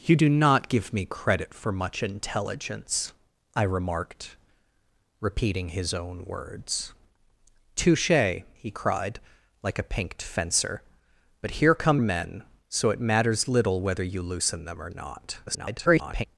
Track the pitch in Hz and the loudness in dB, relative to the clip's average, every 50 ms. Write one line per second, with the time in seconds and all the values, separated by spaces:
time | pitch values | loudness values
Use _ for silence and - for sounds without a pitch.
0 | - - 165 147 165 147 147 147 151 147 135 127 - - - 113 95 - - 101 | 6 6 6 8 8 6 6 6 6 6 6 4 4 2 0 0 0 0 -4 -4
1 | 92 - - - - 113 98 85 - - - - - 113 98 95 92 90 - - | -2 -4 -8 -2 2 2 2 2 0 -8 -12 -6 -6 -4 -4 -2 -4 -4 -4 -4
2 | 120 101 98 104 - - - 107 101 104 98 - - - 107 107 110 - - - | -6 -6 -6 -8 -8 -4 -4 -4 -4 -4 -6 -8 -8 -10 -10 -10 -6 -4 -4 -4
3 | - - - _ _ _ _ _ _ _ _ 120 107 95 95 92 90 90 85 82 | -4 -6 -12 _ _ _ _ _ _ _ _ 0 0 2 2 0 0 -2 -2 -4
4 | 85 _ - _ - - - _ _ _ _ _ _ _ _ _ _ _ _ _ | -4 _ -10 _ -18 -18 -18 _ _ _ _ _ _ _ _ _ _ _ _ _
5 | _ _ _ _ 110 101 - - 123 107 90 92 90 87 82 95 90 82 - 90 | _ _ _ _ -6 -4 -2 0 0 0 0 -2 -4 -4 -4 -4 -4 -2 -4 -4
6 | 85 87 90 87 87 90 92 92 - - - 104 - - - - - - - _ | -6 -6 -10 -12 -10 -10 -10 -10 -10 -12 -14 -14 -8 -6 -6 -6 -6 -10 -16 _
7 | _ _ _ _ _ _ _ _ _ _ _ _ _ _ _ - - 180 160 - | _ _ _ _ _ _ _ _ _ _ _ _ _ _ _ 2 4 4 4 4
8 | - - 175 147 113 95 87 90 - - - _ - 110 - - - 104 95 85 | 4 2 4 4 4 2 0 -4 -10 -16 -20 _ -12 -10 -10 -2 -2 0 0 0
9 | 92 101 - - - _ _ _ _ _ _ _ - 98 - - 95 _ - - | -4 -6 -8 -12 -18 _ _ _ _ _ _ _ -6 -4 -4 -4 -4 _ -4 -4
10 | 92 90 - - - - - 101 85 85 - - - - - - _ - _ _ | -4 -4 -8 -12 -14 -6 -4 -4 -2 0 0 0 0 -2 -8 -10 _ -20 _ _
11 | _ _ _ _ _ _ _ _ - 107 - - 147 160 165 - - 160 147 139 | _ _ _ _ _ _ _ _ -10 -8 -2 4 4 4 4 4 4 4 4 4
12 | 117 104 90 85 85 85 85 - - _ _ _ _ _ - - - 110 101 - | 4 2 0 -2 -2 -6 -10 -14 -16 _ _ _ _ _ -4 0 0 0 0 0
13 | 120 113 107 110 113 113 113 107 - - 123 123 107 104 95 92 92 98 92 95 | 0 2 2 4 4 2 2 0 0 2 2 4 4 4 0 2 0 0 0 0
14 | 92 92 95 92 90 90 90 87 - - - 85 80 82 87 85 85 85 - - | -2 -4 -4 -6 -6 -6 -4 -2 -2 -4 -4 -4 -10 -10 -10 -10 -10 -12 -10 -10
15 | 73 71 - - - - - - - - - - - - 123 - - 170 170 - | -12 -12 -12 -14 -14 -14 -16 -14 -10 -8 -6 -6 -6 -6 -8 0 4 6 6 6
16 | - - - - - - _ | 4 -2 -4 -6 -6 -4 _